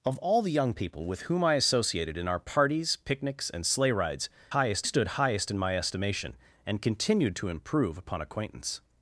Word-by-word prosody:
Of 130 +1 -1
all 210 +10 +3
the 190 -6 -2
young 140 -6 +2
people 85 -6 -7
with 95 +1 -5
whom 175 +1 0
I 160 -2 +6
associated 110 - +3
in 85 +1 -4
our 90 0 0
parties, 145 - +2
picnics, 140 0 -4
and 85 - -8
sleigh 130 +8 +4
rides, 100 -5 -2 0.2
highest - - +2
stood - - +1
highest 100 -1 +1
in 100 - -2
my 95 -1 0
estimation 95 +2 -2 0.3
and 105 0 -3
continued 115 - +2
to 100 - -4
improve 105 - -1
upon 90 -1 -7
acquaintance. 75 - -6
105 Hz, 185 wpm, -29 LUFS, 90-140 Hz, 0.3 s, I